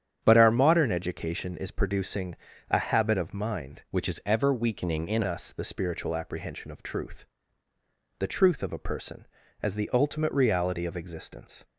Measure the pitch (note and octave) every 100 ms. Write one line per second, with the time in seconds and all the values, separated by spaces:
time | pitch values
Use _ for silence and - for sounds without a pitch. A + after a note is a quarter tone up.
0 | _ _ - A2+ A2+ A#2 C#3+ E3+ C3+ F2
1 | F2+ - E2 E2+ F#2 F2+ F#2 - G2 G2+
2 | F#2 G2+ F#2 F2 - - _ G2+ - A#2
3 | A2 G2 E2 G2 G#2+ F#2+ C#2 C#2+ _ F#2+
4 | - F2 G2+ A2 C#3 B2+ A#2 G#2+ F2 D#2
5 | E2+ A2 G2 F2 - - - - F#2 E2
6 | D#2 E2 E2 E2 - C#2+ - D2+ - G2+
7 | - - - _ _ _ _ _ _ _
8 | _ _ G2 - F#3 D#3+ F2+ E2 - D2
9 | - - - _ _ _ - G#2 G#2 B2
10 | D3 - D#3 C#3+ B2 F2+ F2+ F2+ E2+ F2+
11 | E2+ E2 - A1+ - - -